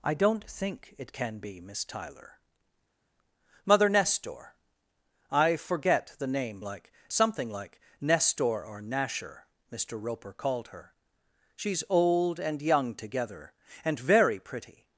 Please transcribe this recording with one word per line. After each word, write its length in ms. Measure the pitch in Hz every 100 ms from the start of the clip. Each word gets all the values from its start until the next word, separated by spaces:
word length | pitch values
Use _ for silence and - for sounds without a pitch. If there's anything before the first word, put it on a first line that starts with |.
I 120 | -
don't 280 | 151 202 220 -
think 460 | - 196 - - -
it 140 | 131
can 260 | - 120 107
be 240 | 104 92
Miss 240 | 92 104
Tyler; 540 | - 107 80 69 - - _ _ _ _ _ _ _ _ _ _ _ _ -
Mother 240 | 202 208
Nestor 640 | 202 185 - - 123 - _ _ _ _ _ _ _ _
I 280 | 143 160 165
forget 580 | - 170 185 139 - -
the 80 | 131
name, 360 | 135 120 101
like 320 | 104 98 _ _ _
something 380 | - 220 214 120
like 320 | 101 101 _ _ _
Nestor 640 | 147 160 - - 123 110 92
or 160 | 104
Nasher 640 | 104 135 135 - 90 - _ _ _
Mister 260 | 117 - 113
Roper 380 | 113 113 101
called 340 | - 139 123 110
her. 240 | 90 - _ _ _ _ _ _ -
She's 280 | 208 175 -
old 500 | 180 175 175 175 170
and 220 | 160 147
young 340 | 151 147 127
together, 600 | 110 107 127 117 90 71 _ _ -
and 160 | 160 139
very 400 | 127 214 160 101
pretty.' 460 | - 123 - - _